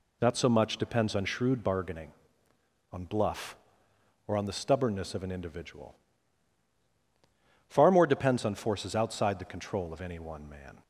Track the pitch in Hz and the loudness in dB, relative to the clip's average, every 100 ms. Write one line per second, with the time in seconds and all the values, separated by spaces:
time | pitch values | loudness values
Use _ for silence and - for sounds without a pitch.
0 | _ _ 120 - 135 113 107 - 110 120 | _ _ 0 4 4 4 2 -2 -2 0
1 | 107 104 95 - 123 127 98 95 87 82 | 0 -2 -4 -2 0 0 0 -2 -4 -10
2 | 76 - _ _ _ _ _ _ _ 95 | -12 -20 _ _ _ _ _ _ _ -12
3 | 87 107 95 78 - - _ _ _ _ | -4 0 0 0 -12 -16 _ _ _ _
4 | _ _ - 104 101 - - - 127 98 | _ _ -2 -2 0 -6 0 2 2 -2
5 | 90 98 92 92 85 82 78 - 67 - | -6 -6 -6 -6 -8 -10 -14 -16 -18 -20
6 | _ _ _ _ _ _ _ _ _ _ | _ _ _ _ _ _ _ _ _ _
7 | _ _ _ _ _ _ _ - 156 190 | _ _ _ _ _ _ _ 6 8 8
8 | 160 135 135 123 110 98 113 101 95 107 | 6 4 2 2 0 -2 -2 -2 -2 -2
9 | 110 - 107 92 - 92 - 104 85 80 | -2 0 0 0 -8 -12 -6 -6 -6 -8
10 | 90 85 80 76 73 73 67 50 | -10 -8 -10 -12 -14 -16 -18 -20